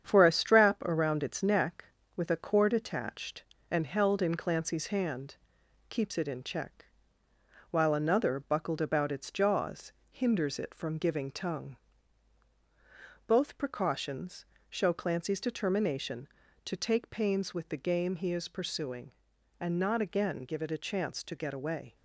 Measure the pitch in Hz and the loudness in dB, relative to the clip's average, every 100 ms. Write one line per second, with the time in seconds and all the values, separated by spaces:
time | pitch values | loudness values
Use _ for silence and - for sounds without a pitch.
0 | - 202 170 - - 226 208 202 - 160 | 6 8 8 6 6 8 8 4 -2 0
1 | 156 151 139 - 196 202 147 - - _ | 2 0 -2 -2 2 2 0 -4 -20 _
2 | _ - 170 165 - 208 208 226 - 143 | _ -6 -2 -2 2 4 4 2 -2 -6
3 | 113 - - - _ - _ 170 147 196 | -6 -8 -12 -12 _ -20 _ -2 -2 2
4 | 202 202 175 165 - 165 160 160 - 202 | 2 4 0 0 0 -2 0 -4 -2 -2
5 | 180 127 139 - _ _ _ _ _ - | -2 -4 -10 -16 _ _ _ _ _ -4
6 | 208 - 147 127 - 165 - _ - _ | -2 -2 -4 -6 -6 -6 -8 _ -20 _
7 | _ _ _ _ _ - - 160 156 151 | _ _ _ _ _ -20 -2 2 4 4
8 | 151 202 175 135 - 151 - 156 156 151 | 2 2 2 -2 -2 -2 0 -2 0 0
9 | 147 139 - - 202 180 80 - - _ | 0 -4 -8 0 2 2 -2 -8 -18 _
10 | _ - 247 208 147 - - - 160 160 | _ -2 0 2 0 -4 -10 -6 -6 0
11 | 170 151 135 - 185 151 135 127 _ _ | 0 0 -6 -6 -6 -6 -8 -16 _ _
12 | _ _ _ _ _ _ _ _ _ - | _ _ _ _ _ _ _ _ _ -20
13 | - - - 226 285 - 277 - 180 139 | -20 -20 2 4 4 -4 -8 -2 -2 -2
14 | - 135 180 - - _ _ - 185 170 | -4 -6 -8 -14 -20 _ _ 0 0 2
15 | 175 170 - 196 247 - 196 196 202 135 | -2 -2 -2 -2 -4 -2 0 0 0 -2
16 | - 117 143 _ _ _ - 180 - 233 | -6 -10 -12 _ _ _ -10 -6 0 0
17 | - - 214 196 190 175 - 143 - 175 | -2 -2 0 0 -2 -6 -6 -4 0 0
18 | 180 175 180 175 - - 175 - 143 123 | 0 -2 -2 -4 -6 -8 -6 -6 -6 -8
19 | 123 _ _ _ _ _ 175 175 190 226 | -12 _ _ _ _ _ -2 0 0 0
20 | 202 202 208 139 131 151 156 156 - 196 | 0 0 0 -2 -6 -4 -4 -4 -4 -2
21 | 147 - - 170 151 135 147 160 123 _ | -2 -6 -10 -6 -6 -4 -4 -6 -8 _